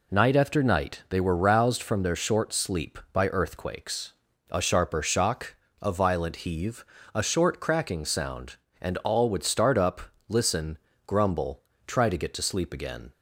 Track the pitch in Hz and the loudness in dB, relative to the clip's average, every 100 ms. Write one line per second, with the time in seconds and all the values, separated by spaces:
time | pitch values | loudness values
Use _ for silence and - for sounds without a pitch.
0 | _ 98 120 139 139 151 131 82 69 - | _ 4 6 4 4 2 4 2 0 -10
1 | - 95 92 87 98 110 123 120 - 104 | -4 0 2 4 4 6 4 0 -2 -2
2 | 92 85 - 107 - - - 90 - - | 0 -2 0 0 0 -6 -2 -4 -4 -12
3 | - - 95 95 82 - - - - - | -4 0 0 0 -2 -4 -10 -10 -10 -10
4 | - _ _ _ _ 87 - 92 87 80 | -10 _ _ _ _ -4 2 2 2 -2
5 | - 95 98 120 - _ _ _ 104 90 | 0 0 0 -2 -10 _ _ _ -6 0
6 | 92 90 82 82 90 80 98 - - - | 2 2 -2 -6 -8 -6 -6 -8 -20 -20
7 | - 110 104 165 175 - - 160 - 85 | -6 -4 0 2 2 0 -2 -2 -2 -6
8 | 76 - 69 64 65 - _ _ 90 90 | -4 -4 -4 -8 -12 -18 _ _ -4 -2
9 | 107 113 120 92 - - 117 117 90 - | 0 2 2 0 -2 2 4 4 2 -2
10 | - _ - 110 117 82 78 78 _ _ | -20 _ -2 0 0 -2 -4 -8 _ _
11 | - 98 101 78 67 69 _ _ - - | -2 2 2 0 -4 -8 _ _ -4 0
12 | 117 85 82 - - 98 87 67 69 60 | 2 0 -4 -4 -4 -4 -4 -6 -8 -10
13 | 58 _ | -14 _